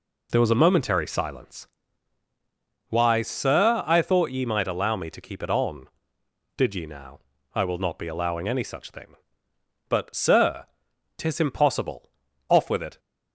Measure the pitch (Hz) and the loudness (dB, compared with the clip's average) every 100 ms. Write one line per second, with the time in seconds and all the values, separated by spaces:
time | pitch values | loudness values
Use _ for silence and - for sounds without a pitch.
0 | _ _ _ 117 117 113 165 190 - 92 | _ _ _ 2 4 4 4 4 0 -2
1 | 78 - 78 65 60 - - _ _ _ | -2 -4 -4 -8 -16 -20 -20 _ _ _
2 | _ _ _ _ _ _ _ _ _ 113 | _ _ _ _ _ _ _ _ _ 2
3 | 120 113 113 - 135 151 214 233 156 170 | 4 2 0 -2 0 2 2 0 2 0
4 | - 185 147 131 120 107 92 90 104 107 | 4 2 2 -2 -2 0 0 0 0 -2
5 | 82 - - 95 87 113 113 76 65 _ | -4 -10 -12 -8 -2 0 0 -6 -16 _
6 | _ _ _ _ _ - 123 98 78 71 | _ _ _ _ _ 0 0 0 -8 -12
7 | 67 69 _ _ _ 113 92 87 90 - | -16 -20 _ _ _ -4 -2 0 -2 -4
8 | 85 80 87 85 92 131 110 67 - - | -6 -2 -2 -2 -2 -4 -4 -10 -14 -18
9 | - - _ _ _ _ _ _ _ 110 | -20 -20 _ _ _ _ _ _ _ -2
10 | - - - 214 151 71 - _ _ _ | -2 -4 2 4 4 -2 -16 _ _ _
11 | _ - 160 - 151 - 147 - - 65 | _ -6 -6 -2 -2 2 2 2 -6 -10
12 | _ _ _ _ _ 170 - 101 80 - | _ _ _ _ _ 2 2 -4 -4 -12
13 | _ _ _ | _ _ _